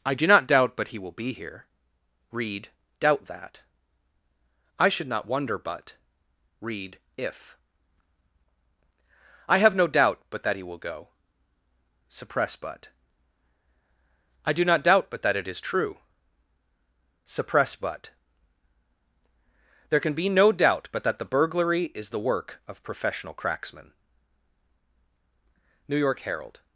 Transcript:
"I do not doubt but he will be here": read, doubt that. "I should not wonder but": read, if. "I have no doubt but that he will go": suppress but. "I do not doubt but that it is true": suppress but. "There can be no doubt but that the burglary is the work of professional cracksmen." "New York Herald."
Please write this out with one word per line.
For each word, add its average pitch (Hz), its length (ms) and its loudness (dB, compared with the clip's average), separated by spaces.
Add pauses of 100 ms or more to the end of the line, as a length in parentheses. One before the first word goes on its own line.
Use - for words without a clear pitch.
"I 139 100 0
do 151 120 0
not 185 200 6
doubt 131 280 4
but 107 140 -4
he 110 100 -12
will 92 120 -10
be 113 220 -8
here": - 340 -14 (640)
read, 110 380 -6 (300)
doubt 147 260 2
that. 90 360 -16 (1160)
"I 180 100 4
should 160 180 -4
not 113 200 -4
wonder 120 320 -2
but": - 340 -10 (680)
read, 101 400 -10 (180)
if. - 380 -10 (1900)
"I 180 120 4
have 202 160 6
no 185 100 4
doubt 131 460 2
but 107 100 -8
that 101 140 0
he 95 80 -10
will 87 160 -12
go": 82 300 -10 (1000)
suppress - 480 -4
but. - 340 -14 (1500)
"I 156 100 -2
do 170 120 0
not 170 180 2
doubt 180 280 4
but - 100 -10
that 101 140 2
it 92 120 -4
is 92 140 -8
true": 160 380 -4 (1200)
suppress - 520 0
but. 82 340 -8 (1800)
"There 151 100 2
can 151 140 -2
be 170 160 -2
no 196 220 6
doubt 143 400 2
but - 120 -6
that - 160 -2
the 107 60 -4
burglary 170 680 0
is 107 160 -10
the 110 100 -6
work 107 480 -4
of - 140 -16
professional - 540 -6
cracksmen." - 580 -8 (1900)
"New 143 100 -2
York 139 240 0
Herald." 76 400 -8 (140)